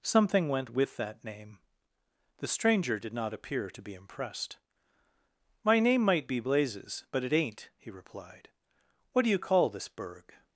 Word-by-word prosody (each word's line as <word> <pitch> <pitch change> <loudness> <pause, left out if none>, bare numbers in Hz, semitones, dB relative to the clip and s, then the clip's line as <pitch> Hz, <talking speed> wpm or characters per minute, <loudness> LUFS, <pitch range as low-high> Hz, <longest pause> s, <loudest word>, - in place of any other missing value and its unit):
Something 200 -7 +4
went 135 -2 -2
with 135 +4 -1
that 110 +2 -7
name. 105 -2 -13 0.8
The - - -6
stranger 210 - +2
did 110 +2 -10
not 110 -2 -4
appear 110 - -5
to - - -15
be 100 - -12
impressed. 95 +1 -8 1.1
"My 220 +1 +6
name 245 +2 +5
might 185 -9 +3
be 125 - -2
Blazes, 130 -4 -1
but 130 -1 -1
it 125 - -3
ain't," 155 -9 0
he 115 - -14
replied. 95 -2 -16 0.6
"What 255 -1 +4
do - - +3
you 200 - +4
call 185 0 +3
this - - -8
burg?" - - -13
135 Hz, 165 wpm, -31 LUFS, -, 1.1 s, My